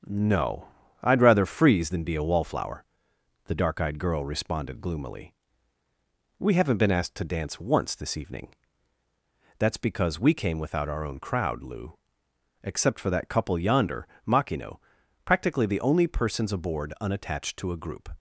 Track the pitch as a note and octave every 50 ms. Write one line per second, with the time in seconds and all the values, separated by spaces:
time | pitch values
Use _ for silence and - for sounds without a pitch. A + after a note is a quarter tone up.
0 | - - G2+ G2+ G#2+ G#2+ G#2 F2 C#2 A1+ G#1+ C#2+ - - _ _ _ _ _ _
1 | - A#2+ C3+ B2 B2 A#2+ A2 G2+ F#2+ - - - D#3+ D3+ G#2+ F2 E2 - F2+ E2+
2 | D#2+ D#2 E2 D2+ D2+ E2 F2 E2+ D#2 - - B1+ G1+ G1+ - - _ _ _ _
3 | _ _ _ _ _ _ _ _ _ - - D2+ F#2 E2 D#2 - E2+ D2+ D2 D2+
4 | E2+ F2 E2 D2+ C#2+ C#2+ D2+ - - - E2+ D2+ C#2+ B1+ B1+ A#1 - F2 E2 D2+
5 | C2+ A#1+ G1+ G#1 G1+ - _ _ _ _ _ _ _ _ _ _ _ _ _ _
6 | _ _ _ _ _ _ _ _ - G#3+ F3+ F3+ F3 D3 A#2+ F#2 G#2+ G2 F#2 F2
7 | F2 - _ - E2 D2 F2+ E2 D#2 C#2 - - E2+ G#2+ D3+ A2+ C2 - - -
8 | - - - D#2+ C#2 - C2 - - - - _ _ _ _ _ _ _ _ _
9 | _ _ _ _ _ _ _ _ _ _ _ _ A2 A2 - - - A2+ - -
10 | F#2+ E2+ D#2 D#2+ G#2 D3 E3 - - F2+ D#2+ D#2+ D#2 - - D#2 D2 D2 D2 D#2
11 | D#2 D2 C2+ - - - B2+ B2 G#2+ C#2+ A#1 A#1 B1 B1+ B1 A1 A#1 D#2+ - _
12 | _ _ _ _ _ _ _ _ _ _ _ _ - G#2 - - - C#3 - -
13 | - G2 F#2 E2+ - _ - A2+ A2 - F#2 E2+ E2+ G#2 B2 C#3 A2+ D#2+ C#2 A#1
14 | - _ - - _ - A2+ C3+ C#3 - - C#2 A1+ - - - _ _ _ _
15 | _ _ _ _ _ - F#3 - - F3 - C#3 A2+ G2 G2+ - - C3 D3+ F3+
16 | F3 E3 - - B2 G#2+ - - A2+ F#2+ G#2 F2+ D#2+ F2+ D#2+ D2+ D2 D2+ D#2 -
17 | G#2+ G2 G2 G2 - - D#2 C#2+ - - - - - F2+ F2 E2 - E2 C2+ -
18 | _ - - -